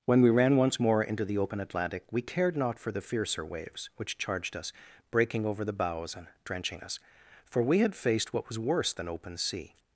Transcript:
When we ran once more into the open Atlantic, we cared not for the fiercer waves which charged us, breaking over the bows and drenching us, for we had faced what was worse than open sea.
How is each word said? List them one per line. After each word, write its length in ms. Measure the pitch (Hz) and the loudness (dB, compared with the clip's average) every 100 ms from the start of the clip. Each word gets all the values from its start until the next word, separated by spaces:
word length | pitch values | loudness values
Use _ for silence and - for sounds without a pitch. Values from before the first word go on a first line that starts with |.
When 180 | - 123 | 6 8
we 80 | 123 | 8
ran 260 | 117 131 135 | 8 6 6
once 220 | 131 - | 4 2
more 240 | 117 110 | 2 2
into 220 | 110 107 | 2 -2
the 120 | 98 101 | -2 0
open 220 | 98 101 | -2 -4
Atlantic, 460 | 98 90 87 90 _ | -4 -4 -4 -4 _
we 140 | 117 | -6
cared 340 | 120 170 180 151 | -4 -2 0 0
not 220 | 123 - | -2 -2
for 120 | 117 | -6
the 100 | 101 | -6
fiercer 440 | - 120 104 - | -4 -4 -2 -4
waves 460 | 80 85 78 - - - | -6 -8 -10 -12 -14 -10
which 200 | 110 - | -10 -6
charged 380 | - 92 - | -4 -4 -4
us, 180 | 87 - - - - _ | -8 -10 -14 -20 -20 _
breaking 340 | 117 113 113 | 2 2 0
over 180 | 107 104 | -2 -2
the 100 | 104 | -4
bows 420 | 101 87 82 82 | -2 -2 -2 -8
and 100 | 92 85 _ | -10 -16 _
drenching 380 | - 92 87 85 | -8 -6 -6 -8
us, 180 | - - _ - - - | -12 -12 _ -20 -20 -20
for 160 | _ 123 | _ 0
we 180 | 120 180 | 2 4
had 160 | 226 | 2
faced 380 | 180 127 113 - | 0 0 0 0
what 160 | 117 - | -4 -4
was 80 | 113 | -6
worse 360 | 113 170 - | -2 0 -2
than 140 | - 87 | -4 -6
open 300 | 85 - 85 | -8 -10 -6
sea. 380 | - 98 71 _ _ | -6 -6 -10 _ _